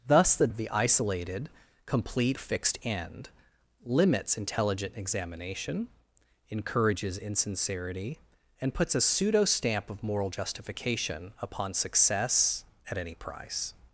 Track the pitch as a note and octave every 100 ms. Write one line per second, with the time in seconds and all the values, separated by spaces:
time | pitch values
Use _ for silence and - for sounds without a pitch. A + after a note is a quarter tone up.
0 | B2+ D3 F#3 - C3 A2 A2 G#2+ B2 -
1 | G#2+ F#2 F2 F#2+ C#3+ - _ _ - B2+
2 | - - B2 C3+ - G#2 - - A#2+ G2
3 | E2 - - - _ _ _ _ A#2+ C3
4 | F#3+ A2 - - G2+ - G#2 G2 G2 A#2
5 | G2 G#2 F2 E2+ F2 F#2+ - F3 A#3 -
6 | _ _ _ _ _ G#2+ G#2 A#2+ A2 G2+
7 | G2+ F#2 G#2 G2+ G#2 F#2+ - F#2 F2+ F#2
8 | G#2 D#3+ - _ _ _ C3 - E3+ C3
9 | - - G3+ G#3+ G3+ - B2 G#2+ - G2+
10 | G#2+ G#2 G2 F2+ F#2+ - - - B2 A2+
11 | - D#2+ F2+ - - - G2 G2+ - -
12 | - G2 B2 - - - - _ - G2
13 | E2 E2 - - - - - - -